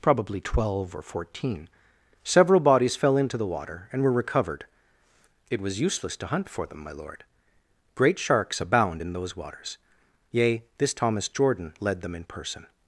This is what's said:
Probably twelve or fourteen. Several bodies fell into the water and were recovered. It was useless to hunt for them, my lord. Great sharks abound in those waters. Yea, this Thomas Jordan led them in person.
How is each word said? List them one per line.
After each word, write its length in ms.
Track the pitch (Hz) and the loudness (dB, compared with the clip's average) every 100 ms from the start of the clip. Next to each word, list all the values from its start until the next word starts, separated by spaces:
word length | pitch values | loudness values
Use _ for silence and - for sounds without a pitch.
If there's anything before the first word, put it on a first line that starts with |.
Probably 400 | - 127 101 101 | 4 2 0 -6
twelve 540 | - - 110 98 92 | -2 0 0 -2 -4
or 60 | 92 | -8
fourteen. 680 | - 85 85 - 135 87 80 _ _ _ _ _ | -8 -8 -8 -6 -4 -4 -10 _ _ _ _ _
Several 360 | - 175 180 190 | 4 6 8 6
bodies 360 | 143 131 127 | 8 6 4
fell 220 | - 143 139 | 2 2 4
into 200 | 135 120 | 0 -2
the 80 | |
water 420 | 101 80 73 85 92 | -4 -4 -8 -14 -8
and 100 | 131 | 0
were 100 | 135 | 2
recovered. 540 | 123 120 139 90 73 - _ _ _ _ _ _ _ _ | 2 2 0 0 -6 -12 _ _ _ _ _ _ _ _
It 120 | 90 | -4
was 180 | 98 95 | -4 -2
useless 380 | 139 - 95 - | -2 -2 -8 -8
to 100 | 98 | -6
hunt 220 | 170 190 | -6 -6
for 160 | - | -8
them, 180 | 82 76 | -8 -10
my 80 | 76 | -14
lord. 320 | 73 76 76 - _ _ _ _ _ _ | -14 -14 -18 -20 _ _ _ _ _ _
Great 240 | - 135 196 | 2 2 2
sharks 420 | - 123 - - | 2 2 2 -6
abound 440 | 90 120 98 80 | 2 2 2 -2
in 120 | 85 | -6
those 220 | 90 90 | -6 -8
waters. 420 | - 73 - - - _ _ _ _ _ | -8 -12 -12 -16 -16 _ _ _ _ _
Yea, 320 | 120 117 113 _ - | 2 2 0 _ -4
this 160 | 143 | -4
Thomas 340 | - 117 107 - | 0 0 0 -4
Jordan 460 | - 135 90 82 - | 0 0 0 -6 -4
led 200 | 101 90 | -4 -2
them 140 | 87 | -6
in 80 | 85 | -10
person. 440 | 82 - 78 - - _ | -12 -12 -12 -12 -16 _